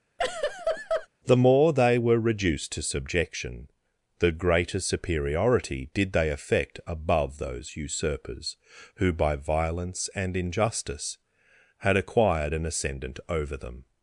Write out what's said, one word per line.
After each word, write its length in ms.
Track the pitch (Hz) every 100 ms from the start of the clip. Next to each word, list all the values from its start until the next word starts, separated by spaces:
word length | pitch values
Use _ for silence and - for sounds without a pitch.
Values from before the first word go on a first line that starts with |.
| _ _ - 698 622 807 659 659 831 640 - _
The 120 | - 123
more 360 | 127 131 160
they 260 | 135 123 120
were 200 | 117 117
reduced 540 | 113 110 95 69 -
to 100 | -
subjection, 880 | - 73 67 87 78 - 65 60 64 _ _ _ _ _
the 140 | 87
greater 480 | 80 90 85 87 98
superiority 1080 | - 90 - 80 71 78 113 113 - 67 65
did 200 | - 98
they 180 | 87 80
affect 480 | 69 - 104 71 - -
above 500 | 80 80 80 71 69
those 400 | 67 62 64 -
usurpers, 800 | 71 - 78 69 - 65 - - _ - - -
who, 160 | 92
by 240 | 82 76 73
violence 720 | 73 78 82 87 90 - -
and 200 | 101 92
injustice, 840 | 92 87 87 110 - - 71 - - _ _ _ _ _ _
had 200 | 98 98
acquired 560 | - - 107 80 73
an 120 | 80
ascendant 540 | 80 - 71 67 65 69 -
over 300 | 82 71 69
them. 260 | 62 62 - _